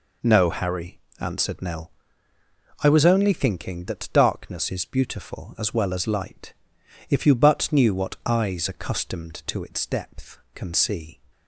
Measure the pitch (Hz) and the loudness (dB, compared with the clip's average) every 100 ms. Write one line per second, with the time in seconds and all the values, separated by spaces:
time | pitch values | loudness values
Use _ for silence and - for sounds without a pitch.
0 | _ _ 120 107 87 - 90 90 85 - | _ _ 4 4 4 0 -4 -4 -8 -14
1 | _ _ 92 87 - 87 90 82 82 _ | _ _ -6 -4 -6 -4 -6 -6 -10 _
2 | _ _ _ _ _ _ _ - 147 151 | _ _ _ _ _ _ _ 0 4 6
3 | 160 190 202 - 123 92 - 87 92 104 | 6 4 2 2 0 -2 -6 -8 -8 -8
4 | - 147 120 - - 87 - 92 - 127 | 0 4 4 2 -10 -8 -6 -6 -4 -2
5 | 131 - - - 85 - 107 113 98 90 | -2 -6 -10 -12 -10 -8 -2 0 0 -2
6 | 113 104 87 - - _ _ _ _ - | -2 -2 -4 -12 -20 _ _ _ _ -20
7 | - 135 147 123 147 - - 147 117 95 | -2 2 4 6 4 4 0 2 4 2
8 | 95 - - 117 107 90 87 - - 107 | -4 -6 -2 0 0 -2 -6 -6 -6 -6
9 | - 87 82 80 - 101 87 - - 110 | -4 -8 -8 -8 -6 -6 -6 -8 -4 -4
10 | 78 - - - _ - 92 82 - 92 | -4 -14 -14 -20 _ -10 -4 -2 -2 -4
11 | 80 - _ _ | -8 -18 _ _